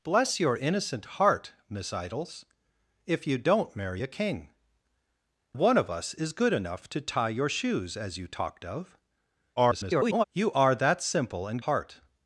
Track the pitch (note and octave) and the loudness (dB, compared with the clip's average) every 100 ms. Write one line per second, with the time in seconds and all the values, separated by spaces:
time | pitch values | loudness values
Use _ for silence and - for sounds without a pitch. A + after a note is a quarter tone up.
0 | - G3+ C4 - D#3+ A#2 C#3 G3 - A#2 | 4 2 2 2 2 2 0 0 -2 -8
1 | - - G3 B2 - _ _ G2+ F#2 F#2 | -10 2 4 4 -4 _ _ -8 -6 -6
2 | F2+ A#2 F3 - - _ _ _ _ _ | -6 -6 -8 -12 -20 _ _ _ _ _
3 | - D#3+ D#3 C3 D#3+ G#3+ - G#2+ G2 F#2 | -4 -2 0 0 4 2 2 -4 -4 -4
4 | C3 - G#3 G#2+ D2 _ _ _ _ _ | -6 -2 -2 -2 -8 _ _ _ _ _
5 | _ _ _ _ _ B2+ G3 B3 A#2 E2+ | _ _ _ _ _ 2 4 6 2 -4
6 | - - D#3+ - A#3+ D3+ F2 F2+ - D#3+ | -6 -6 -6 0 2 2 -2 -8 -6 -6
7 | C3+ C3+ A2+ A2+ C#3+ - B3+ F3+ F2+ A2 | -4 -2 0 0 -2 0 -2 -2 -4 -8
8 | G#2 E2+ F2+ - E2+ - F2 A#2+ F#3 _ | -8 -8 -10 -6 -6 -6 -10 -10 -10 _
9 | _ _ _ _ _ - B2 A#2 F#2+ D#3 | _ _ _ _ _ 4 4 4 0 2
10 | A#2+ G#3+ G#3+ E3+ G#3+ - C3+ B2 C#3 F3 | 2 2 0 0 0 4 4 4 2 2
11 | - F3 B2 F2+ G2 A#2+ D3+ C3 C#2+ - | 0 -2 -2 -4 -4 -4 -2 -2 -4 -20
12 | _ _ | _ _